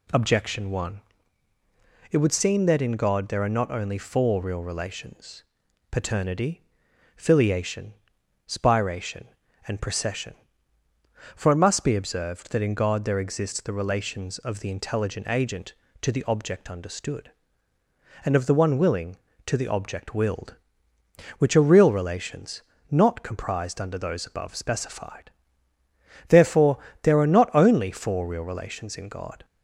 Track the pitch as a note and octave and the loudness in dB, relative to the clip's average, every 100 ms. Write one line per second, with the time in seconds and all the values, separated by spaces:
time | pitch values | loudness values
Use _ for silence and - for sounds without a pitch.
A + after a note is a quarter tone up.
0 | _ C3+ A2 A2 - - G2 F#2+ F2 G2+ | _ -2 2 0 0 -8 -6 -6 -6 -10
1 | _ _ _ _ _ _ _ _ _ _ | _ _ _ _ _ _ _ _ _ _
2 | - D#3 D3+ - G3 G3+ F#3 D3+ B2+ A2 | -4 0 0 2 2 2 2 2 0 0
3 | G#2 G2 G2 G2+ G2+ A2+ A#2+ B2 G2+ G2 | 0 0 -2 -2 0 0 -2 -4 -4 -6
4 | - C3 B2 G2 F#2 F2 F2 E2+ F#2 - | -4 0 0 0 -2 -6 -6 -8 -8 -10
5 | - - - - _ _ _ _ _ - | -16 -20 -20 -20 _ _ _ _ _ -6
6 | - G#2+ F#2 F2+ B2+ E3+ _ _ _ _ | -4 -4 -4 -4 -6 -8 _ _ _ _
7 | _ _ - D#3+ A2 F2+ F2+ - G2+ - | _ _ 4 4 4 0 -4 -12 -14 -20
8 | _ _ _ _ - - B2 A2+ G2 F2 | _ _ _ _ -14 0 2 2 0 -6
9 | - - - _ _ _ - G2+ - - | -10 -14 -20 _ _ _ -10 -8 -6 -4
10 | G#2+ G2+ - - _ _ _ _ _ _ | -6 -8 -14 -16 _ _ _ _ _ _
11 | _ _ - - D#3 D3 F#3+ - - G#2 | _ _ -20 0 2 4 4 2 0 -2
12 | F#2 F2+ E2+ F2+ - A2+ G#2 G#2 G#2+ G#2+ | -4 -8 -8 -10 -6 -4 -2 0 0 0
13 | G#2+ G2 G2 - G2 - - G2+ G2+ G2+ | -2 -4 -4 -6 -8 -8 -8 -6 -4 -4
14 | - G2+ F#2 - B2+ G#2 G2+ F#2+ - A2+ | -6 -10 -10 -10 -10 -8 -8 -8 -6 -4
15 | G#2 - G2 B2 B2+ F#2 - _ _ _ | -4 -6 -4 -4 -2 -6 -12 _ _ _
16 | - B2 - A2 - F#2+ - F2 F2 - | -4 -4 -2 -4 -4 -10 -10 -14 -12 -10
17 | - C#3+ - _ _ _ _ _ _ _ | -10 -10 -14 _ _ _ _ _ _ _
18 | _ - - C#3 B2+ C#3+ D#3+ C3+ F3+ G2 | _ -8 2 2 4 4 4 4 2 2
19 | E2+ F#2 _ _ - B2+ B2+ G#2 G2 F2 | -4 -14 _ _ -4 -2 0 -4 -4 -10
20 | - G#2+ G#2+ F2 - - _ _ _ _ | -6 -2 0 -2 -10 -20 _ _ _ _
21 | _ - - - C#3+ D#3+ D3 F#3 F3+ G2+ | _ -20 -20 0 4 6 8 8 8 4
22 | F2+ F2+ - F2+ F#2 - _ _ _ D3 | -2 -6 -8 -14 -16 -16 _ _ _ 4
23 | G#3+ - - G#2+ - F2+ F2 - F#2+ F#2 | 4 2 -12 -8 -6 -6 -6 -8 -8 -6
24 | F2+ E2+ - - F#2 - - A2+ - - | -6 -6 -8 -10 -10 -10 -6 -6 -6 -12
25 | - - - _ _ _ _ _ _ _ | -16 -16 -20 _ _ _ _ _ _ _
26 | _ - - E3 D#3+ D#3 D3 C3+ - _ | _ -20 6 8 8 6 4 2 -10 _
27 | - D3+ D3 F#3+ B3 D3 G3+ G3 F#2+ - | 2 4 6 6 6 6 6 6 0 -6
28 | - F#2 F2 E2+ E2+ F#2 F#2 - A2 - | -4 -4 -4 -6 -6 -8 -10 -12 -12 -12
29 | G2 F2+ F2 - - _ | -12 -12 -12 -14 -20 _